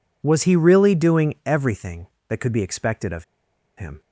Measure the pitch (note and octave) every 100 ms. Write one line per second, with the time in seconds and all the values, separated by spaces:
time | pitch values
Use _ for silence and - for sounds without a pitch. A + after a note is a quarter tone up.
0 | _ _ C#3+ D#3 F3+ F3 E3 F#3+ G3+ F3+
1 | E3+ E3 D3+ - - D#3 C3+ G2+ F#2+ E2+
2 | F2+ _ _ A2+ C3 A2+ F#2+ - A2+ A2
3 | G2+ E2+ - _ _ _ _ _ E2+ C#2+
4 | _